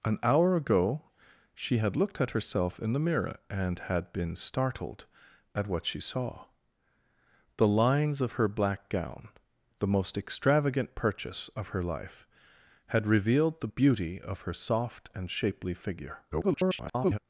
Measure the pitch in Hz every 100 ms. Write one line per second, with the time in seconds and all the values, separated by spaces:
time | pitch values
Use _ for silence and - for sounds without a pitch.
0 | 113 107 113 143 180 180 135 98 92 151
1 | _ _ - _ _ - - 117 107 98
2 | 196 - 131 110 - 101 90 - 110 135
3 | 165 151 90 - _ 98 92 87 - 90
4 | 87 95 85 85 - - 131 - 71 -
5 | - _ - _ _ 104 101 87 - -
6 | - 127 123 - - _ _ _ _ _
7 | _ _ _ _ _ - 107 104 120 143
8 | 151 139 123 - 110 107 101 98 _ 98
9 | 78 - - - _ _ _ _ 101 98
10 | 92 104 - - 131 147 143 131 120 -
11 | 110 - - - - - 98 95 87 73
12 | - - _ _ _ _ _ _ _ 113
13 | 107 107 101 131 160 156 110 - 139 110
14 | 82 92 - 98 - 85 - 113 117 -
15 | - 92 90 - 110 - 92 87 - 87
16 | 69 - _ 78 202 143 185 - - 127
17 | - 104